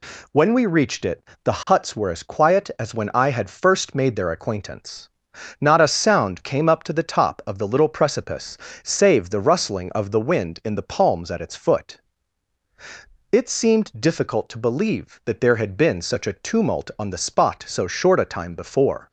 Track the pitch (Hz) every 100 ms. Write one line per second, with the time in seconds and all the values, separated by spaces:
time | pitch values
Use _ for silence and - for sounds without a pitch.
0 | - - - 139 175 240 226 160 123 -
1 | 95 82 _ - - 104 - 190 - 117
2 | 98 85 - - 156 190 - - 113 113
3 | 104 123 135 117 98 - 185 190 - 139
4 | 135 101 90 82 - 107 - 64 - -
5 | - _ _ - - - 147 165 151 -
6 | 220 196 104 90 - 139 160 160 - 156
7 | 160 - 101 - - 98 101 127 151 -
8 | 147 - - 73 - - - - - -
9 | 202 139 87 101 110 175 - 98 92 107
10 | 98 110 120 165 87 82 110 104 - -
11 | 185 90 85 87 82 - - 139 - -
12 | _ _ _ _ _ _ _ _ - -
13 | - _ _ 233 247 - 226 220 208 110
14 | 147 - 131 117 - 117 117 127 220 123
15 | - - - 113 123 113 104 92 156 90
16 | - 117 107 98 - 220 170 78 - -
17 | 104 90 - - 143 - - - 92 -
18 | 180 175 95 95 85 85 87 - 131 73
19 | -